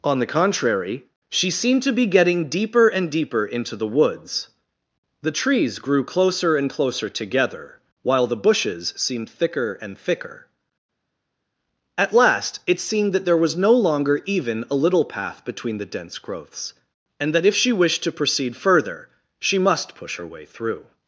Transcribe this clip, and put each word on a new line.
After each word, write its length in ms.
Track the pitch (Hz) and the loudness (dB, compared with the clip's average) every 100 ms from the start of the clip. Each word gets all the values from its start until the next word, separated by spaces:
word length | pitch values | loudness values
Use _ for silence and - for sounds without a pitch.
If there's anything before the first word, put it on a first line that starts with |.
On 160 | 147 135 | 0 0
the 60 | |
contrary, 800 | 117 156 190 - 127 101 90 123 _ _ _ | 0 2 0 2 0 0 -2 -8 _ _ _
she 220 | - 185 | -4 -2
seemed 320 | - 247 262 | 0 2 2
to 100 | 262 | 2
be 140 | 233 226 | 0 2
getting 420 | 180 175 175 151 | 4 4 2 -2
deeper 380 | 156 214 233 226 | -4 0 4 4
and 240 | 190 175 | 4 -2
deeper 340 | 156 143 117 | -2 0 -2
into 300 | 104 120 113 | -2 -4 -6
the 120 | 107 107 | -4 -2
woods. 600 | 123 131 85 82 - - _ _ _ _ _ _ _ | 2 2 2 -8 -10 -10 _ _ _ _ _ _ _
The 120 | 151 | -6
trees 460 | 151 269 262 135 104 | -2 0 2 0 -4
grew 260 | 135 139 | -2 0
closer 500 | 131 180 185 180 175 | 0 0 0 2 0
and 140 | 151 139 | 0 -2
closer 400 | - 135 123 104 | -2 -2 -2 -8
together, 720 | - 104 127 123 90 71 - _ _ | -8 -4 0 0 -4 -16 -20 _ _
while 220 | 120 131 | 0 2
the 120 | 120 113 | 2 2
bushes 560 | 208 214 110 85 87 | 2 2 -2 -4 -8
seemed 340 | - - 120 110 | -6 -6 -6 -8
thicker 480 | _ 170 151 113 95 | _ -4 -2 -4 -6
and 160 | 107 95 | -12 -8
thicker. 500 | - 175 - - _ _ _ _ _ _ _ _ _ _ _ _ _ _ _ - | -4 -4 -6 -16 _ _ _ _ _ _ _ _ _ _ _ _ _ _ _ -2
At 140 | 196 | 2
last 480 | 220 233 104 - - | 6 6 4 -4 -8
it 140 | - 180 | -2 -2
seemed 340 | - 214 208 | 0 0 2
that 120 | 185 | 0
there 120 | 175 170 | 2 4
was 180 | 160 | 4
no 180 | 156 202 | 2 4
longer 480 | 247 185 147 143 143 | 4 4 2 2 0
even 400 | 185 196 120 110 117 | 0 -2 -2 -4 -2
a 40 | |
little 300 | 143 165 180 | 0 2 2
path 400 | 139 107 92 - | 0 -4 -8 -8
between 320 | - 117 120 107 | -12 -8 -6 -6
the 80 | |
dense 320 | 98 101 85 - | -6 -8 -10 -14
growths 560 | - 92 73 - - _ _ _ _ _ | -10 -10 -10 -14 -14 _ _ _ _ _
and 160 | 147 | -2
that 120 | 165 | 2
if 100 | 185 | 2
she 160 | 202 254 | 2 0
wished 320 | 214 170 - | 2 2 2
to 80 | 165 | -4
proceed 460 | - 143 - 127 117 | -2 -2 -2 -4 -2
further, 500 | 190 175 101 80 - _ _ _ | 2 4 2 -12 -18 _ _ _
she 180 | - 196 | -2 2
must 380 | 190 165 - | 2 2 -4
push 220 | - - - | -14 -12 -10
her 100 | 85 | -12
way 200 | 80 76 | -14 -18
through. 400 | - 113 85 71 _ | -6 -6 -6 -10 _